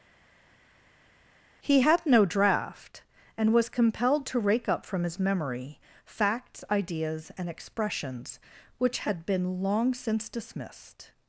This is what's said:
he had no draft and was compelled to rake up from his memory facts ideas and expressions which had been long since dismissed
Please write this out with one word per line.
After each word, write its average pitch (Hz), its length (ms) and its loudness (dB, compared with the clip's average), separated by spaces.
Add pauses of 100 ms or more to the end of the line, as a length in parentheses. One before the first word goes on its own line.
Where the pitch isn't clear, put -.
(1600)
he 277 180 6
had 311 260 4
no 240 180 6
draft 175 760 -2 (340)
and 220 160 2
was 233 160 4
compelled 247 600 2
to 254 120 -2
rake 208 260 2
up - 200 -2
from 175 180 -2
his 175 160 -4
memory 147 580 -2 (280)
facts - 640 -4
ideas 160 680 -2
and 175 140 -6
expressions 143 920 -8 (380)
which 247 220 0
had 170 260 -4
been 185 340 -2
long 214 340 0
since 220 360 -4
dismissed - 840 -12 (160)